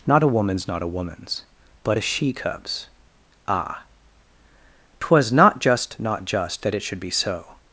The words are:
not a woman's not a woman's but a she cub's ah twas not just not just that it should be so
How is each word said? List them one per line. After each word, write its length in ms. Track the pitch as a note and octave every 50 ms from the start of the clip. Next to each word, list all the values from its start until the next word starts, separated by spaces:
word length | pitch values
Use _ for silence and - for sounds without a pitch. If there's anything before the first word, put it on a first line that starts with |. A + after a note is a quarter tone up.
| _
not 160 | - C#3 D3+ D3+
a 40 |
woman's 400 | C#3+ A#2 A2 G#2 G2 F#2+ F#2 -
not 140 | - F2+ E2+
a 60 | F2
woman's 580 | E2+ F2 F2+ F2+ E2+ E2 - - - - - - _ _ _ _ _ _ _ _
but 160 | A2 G#2+
a 40 | A2+
she 320 | - - - - D#3 C3+ B2
cub's 560 | - - - - - - - - - - - _ _ _ _ _ _ _ _ _ _ _
ah 360 | - G2 F2+ - - - - - _ _ _ _ _ _ _ _ _ _ _ _ _ _ _ _ _ _ _ _ _ _ _
twas 320 | - - E3+ D3+ B2+ A2
not 280 | A#2+ C#3+ F3+ G#3+ - -
just 400 | - C3+ B2 A#2 - - - -
not 260 | A2+ A2 G#2+ - F#2+
just 360 | - - G2 F2 E2+ - -
that 140 | - G#2 G#2
it 80 | G2+ -
should 160 | - G#2 F#2
be 100 | F#2+ F2+
so 440 | - - - G#2+ F#2 F2 F2 - - _ _ _